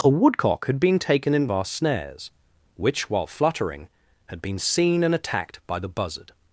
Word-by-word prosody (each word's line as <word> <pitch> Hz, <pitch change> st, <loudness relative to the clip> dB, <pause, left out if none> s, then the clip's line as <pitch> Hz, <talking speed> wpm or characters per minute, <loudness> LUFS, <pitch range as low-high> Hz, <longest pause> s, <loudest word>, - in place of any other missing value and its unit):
A 140 Hz, -, +8 dB
woodcock 275 Hz, -, +3 dB
had 130 Hz, +1 st, -1 dB
been 185 Hz, +3 st, +5 dB
taken 145 Hz, -4 st, +2 dB
in 145 Hz, -1 st, +2 dB
our 95 Hz, -1 st, 0 dB
snares, 125 Hz, -, -3 dB, 0.4 s
which, -, -, -1 dB
while -, -, -1 dB
fluttering, 75 Hz, +2 st, -2 dB, 0.4 s
had 90 Hz, -3 st, -13 dB
been 95 Hz, 0 st, -6 dB
seen 175 Hz, -, +3 dB
and 165 Hz, 0 st, +3 dB
attacked 165 Hz, -, -4 dB
by 90 Hz, -, -4 dB
the 100 Hz, +1 st, -8 dB
buzzard. 90 Hz, -6 st, -7 dB
135 Hz, 175 wpm, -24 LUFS, -, 0.4 s, A